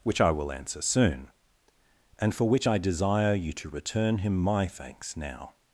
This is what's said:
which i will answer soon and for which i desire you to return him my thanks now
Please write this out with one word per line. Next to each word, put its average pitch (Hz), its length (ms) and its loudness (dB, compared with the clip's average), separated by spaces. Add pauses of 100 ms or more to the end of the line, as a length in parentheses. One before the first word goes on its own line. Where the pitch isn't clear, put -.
which 113 180 0
i 90 100 6
will 73 200 -2
answer 69 300 -10
soon 76 500 2 (880)
and 107 160 2
for 117 140 2
which 127 180 2
i 110 120 2
desire 98 560 2
you 85 200 -2
to - 160 -12
return 110 500 -2
him 95 180 0
my 98 280 2
thanks - 500 -14
now 67 380 -10 (200)